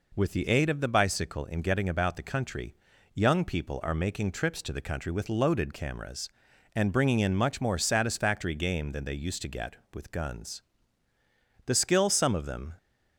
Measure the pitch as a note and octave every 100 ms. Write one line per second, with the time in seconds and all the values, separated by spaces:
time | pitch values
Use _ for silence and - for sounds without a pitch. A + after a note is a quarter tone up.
0 | _ - F#2+ - - B2 D#3+ D3 C3+ A2+
1 | G2 - D#2+ D2+ C#2+ E2 E2+ F#2+ F#2+ E2+
2 | F2+ - - C3+ B2+ - A#1 - _ _
3 | _ - A2+ F3 - F2+ - C2+ - D#2+
4 | F#2 - G2+ - E3 - - C#2 - C#2
5 | E2+ F2 - A2 C#3 D3 C#2+ - D2 A#1+
6 | G1+ A#1+ - _ _ _ _ A2+ G#2 A2
7 | C3+ A#2 G2+ F#2+ B2+ - A#2+ F2+ - A2+
8 | A2+ - G#2+ G#2 F#2 D2+ E2+ F2 D2 C#2+
9 | C#2 C#2+ E2 - C#2+ C2 A#1 - _ -
10 | - F2 D2+ A#1 - - _ _ _ _
11 | _ _ _ _ _ _ - B2+ - F#3
12 | G3 - D3+ F#2 C#2+ B1 C#2+ E2 _ _
13 | _